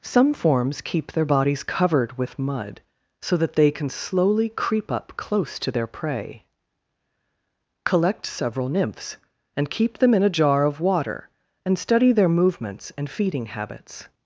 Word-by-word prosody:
Some 260 +4 +4
forms 140 - +1
keep 160 -4 -4
their 160 -1 0
bodies 140 -1 +2
covered 145 -10 +1
with 130 +2 -5
mud 135 -7 -5 0.4
so 175 - 0
that 165 -1 -1
they 150 -1 +5
can 145 -1 -5
slowly 200 - +1
creep 220 -1 -2
up - - -5
close 205 -8 -3
to 130 - -2
their 120 -2 -2
prey. - - -7 1.4
Collect 180 +4 +1
several 125 +2 -3
nymphs 140 - -3 0.4
and 145 0 -1
keep 225 +2 -1
them 250 -2 +6
in 195 -2 +4
a 205 - +5
jar 145 -5 +3
of 145 0 -1
water 180 -3 -1 0.4
and 190 0 +2
study 240 +5 +4
their 205 -7 +4
movements 170 - 0
and 145 0 -5
feeding 140 - -3
habits. 105 -2 -10
160 Hz, 155 wpm, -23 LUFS, 135-195 Hz, 1.4 s, them